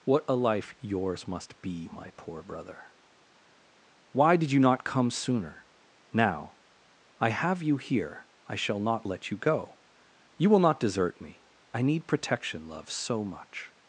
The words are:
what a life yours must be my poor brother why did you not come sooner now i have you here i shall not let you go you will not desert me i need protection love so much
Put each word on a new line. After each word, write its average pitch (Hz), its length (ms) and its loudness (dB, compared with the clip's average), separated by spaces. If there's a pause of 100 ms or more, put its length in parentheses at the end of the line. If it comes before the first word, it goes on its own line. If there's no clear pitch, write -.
what 135 240 2
a 135 80 2
life 113 440 0
yours 95 480 -4
must - 340 -10
be 85 320 -8
my - 240 -16
poor 82 260 -14
brother 82 520 -14 (1160)
why 151 240 6
did 160 160 2
you 139 80 6
not 131 240 6
come 123 280 0
sooner 107 580 -4 (420)
now 98 460 0 (640)
i 117 100 2
have 175 320 -2
you 151 160 0
here 90 500 -4 (200)
i 107 80 -8
shall 101 240 -2
not 110 280 -2
let 92 240 -6
you 101 80 -4
go 147 400 -2 (600)
you 180 120 4
will 208 100 8
not 175 200 4
desert 98 400 0
me 78 240 -20 (300)
i 117 80 0
need 151 260 0
protection - 580 -4
love 78 240 -14
so 110 340 -4
much - 480 -12 (160)